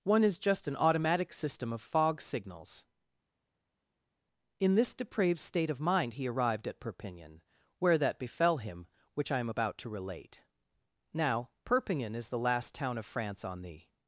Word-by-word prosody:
One 215 +3 +6
is 200 -4 +4
just 195 -4 +1
an 140 - -2
automatic 160 +3 +3
system 130 -6 -5
of 115 - -5
fog 155 +6 +2
signals!" 95 -7 -9 1.7
In 190 0 +5
this 230 +3 +4
depraved 185 -9 +1
state 165 -3 -1
of 145 -2 -3
mind 175 -7 +2
he 130 -2 -3
arrived 115 -3 0
at - - -10
Perpignan, 85 -5 -11 0.4
where 175 -2 +6
that 145 -3 +1
befell 165 +6 +2
him 90 -6 -10 0.3
which 145 - -2
I 130 - +1
am 120 -1 -2
about 115 -1 -1
to 120 - -8
relate. 95 -4 -9 0.7
Now, 130 -6 0 0.2
Perpignan 170 - +1
is 115 -1 -7
the 125 - -2
last 125 +1 0
town 125 -5 -3
of 110 - -8
France 105 -5 -5
on 90 -1 -7
the 85 -2 -14
130 Hz, 165 wpm, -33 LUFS, 110-165 Hz, 1.7 s, One